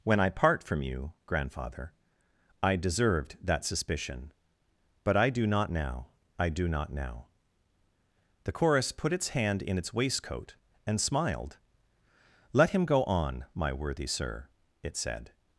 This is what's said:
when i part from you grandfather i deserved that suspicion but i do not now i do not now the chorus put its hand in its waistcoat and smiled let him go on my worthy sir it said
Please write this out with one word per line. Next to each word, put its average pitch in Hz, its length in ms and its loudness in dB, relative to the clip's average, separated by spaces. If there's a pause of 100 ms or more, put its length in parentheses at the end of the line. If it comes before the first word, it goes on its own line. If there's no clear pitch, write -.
when 107 160 4
i 95 100 6
part 156 340 4
from 78 180 -2
you 65 320 -4 (120)
grandfather 67 680 -4 (680)
i 98 120 4
deserved 90 680 2
that 85 240 0
suspicion 71 680 -6 (720)
but 101 120 2
i 110 140 6
do 120 160 0
not 104 260 2
now 67 380 -4 (300)
i 87 120 2
do 85 180 0
not 76 240 -2
now 64 340 -8 (1160)
the 98 80 -4
chorus 147 400 2
put 156 200 -2
its 180 180 -4
hand 104 320 0
in 92 160 -2
its - 140 -4
waistcoat - 640 -4 (300)
and 107 140 -2
smiled 95 580 -4 (920)
let 156 180 6
him 185 160 2
go 147 180 2
on 69 500 0
my 78 180 0
worthy 69 340 -6
sir 58 420 -6 (340)
it - 140 -8
said 57 360 -8 (260)